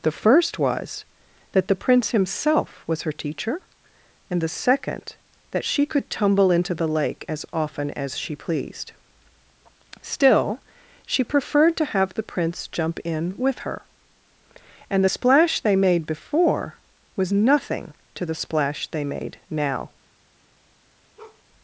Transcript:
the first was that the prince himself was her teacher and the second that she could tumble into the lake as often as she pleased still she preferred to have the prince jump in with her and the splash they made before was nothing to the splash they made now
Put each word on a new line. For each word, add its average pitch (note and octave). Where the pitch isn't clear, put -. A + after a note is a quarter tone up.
the D#3+
first C4
was -
that F#3
the G3
prince B3
himself A#3
was D#3+
her D#3+
teacher A3
and F3+
the D#3+
second -
that E3+
she -
could -
tumble G3
into F3
the E3
lake D3+
as D#3
often D3
as -
she -
pleased -
still G3
she -
preferred D4
to D#4
have F#3+
the G#3+
prince -
jump D#3+
in E3+
with B3+
her -
and F#3+
the F#3+
splash C#4
they G3+
made F3+
before D#3+
was F#3
nothing G#3
to F3+
the D#3+
splash D3
they D3+
made C#3
now C#3